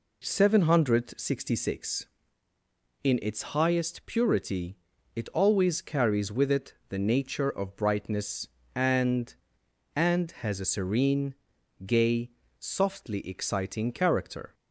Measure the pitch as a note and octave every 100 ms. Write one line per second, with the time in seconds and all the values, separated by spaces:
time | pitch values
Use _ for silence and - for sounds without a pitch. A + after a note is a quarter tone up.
0 | _ _ - - G3+ G#3+ D#3+ E3 C3+ A#2
1 | B2 - - C3+ - A#2 - C#2+ - -
2 | - _ _ _ _ _ _ _ _ _
3 | C#3 B2+ G#2+ G#2+ - D3+ E3 E3+ D#3+ -
4 | - A3+ A#3 G#2+ - F#2+ F2 - _ _
5 | _ - A2+ D3+ G3+ G3+ F#3 D#3+ - C#3+
6 | A#2+ G#2 G2+ G#2+ C#3 C#3 - _ _ G2
7 | G2+ B2+ C3 - C#3 - F#2+ - G#2 G#2
8 | - G#2 - - - _ _ B2+ C3 C3
9 | B2+ B2 A#2 - _ _ _ _ _ -
10 | F3 F3 E3+ - A2 G2 F#2+ - F#2 A2
11 | C#3 C#3 C#3 C3+ _ _ _ _ F#2+ A#2
12 | A#2 A#2+ B2 _ _ _ - - F#3+ -
13 | - G2+ - F#2 - G2+ F#2+ - A#2 -
14 | F3+ A2+ - - - _ _